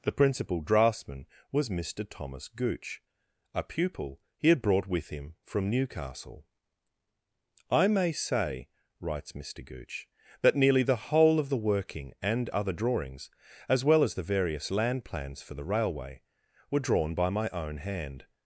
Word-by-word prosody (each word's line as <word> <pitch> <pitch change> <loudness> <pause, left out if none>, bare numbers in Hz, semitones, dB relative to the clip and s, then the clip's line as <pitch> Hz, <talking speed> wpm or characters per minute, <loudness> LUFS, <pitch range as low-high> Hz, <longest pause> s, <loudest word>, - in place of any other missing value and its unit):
The - - 0
principal 135 - +2
draughtsman 110 -7 +2 0.2
was 145 -2 +1
Mister 85 -4 -4
Thomas 65 -1 -10
Gooch, - - -5 0.5
a - - -1
pupil 160 - -4 0.2
he - - 0
had 165 -5 +7
brought 100 -2 +2
with 85 -4 -3
him 75 +2 -10
from 100 -1 -2
Newcastle. 110 - -4 1.2
"I - - +5
may 190 -5 +3
say," 65 - -2 0.3
writes 75 -4 -6
Mister - - -10
Gooch, 65 0 -11 0.3
"that - - +6
nearly 135 -1 +6
the 130 -1 0
whole 160 0 +7
of 145 -3 -2
the 130 -6 -1
working 100 - -2
and 115 +5 -1
other 100 -2 -1
drawings, 85 - -3 0.4
as 130 +1 +3
well 155 +1 +7
as - - +2
the 95 -1 -6
various 90 -6 -1
land 120 +5 0
plans 70 -4 -8
for - - -12
the 70 0 -9
railway, 65 0 -2 0.5
were 145 -2 0
drawn 80 +1 +2
by 90 +2 +1
my 105 +3 -1
own 80 -4 -6
hand. 75 -6 -7
100 Hz, 155 wpm, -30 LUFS, -, 1.2 s, had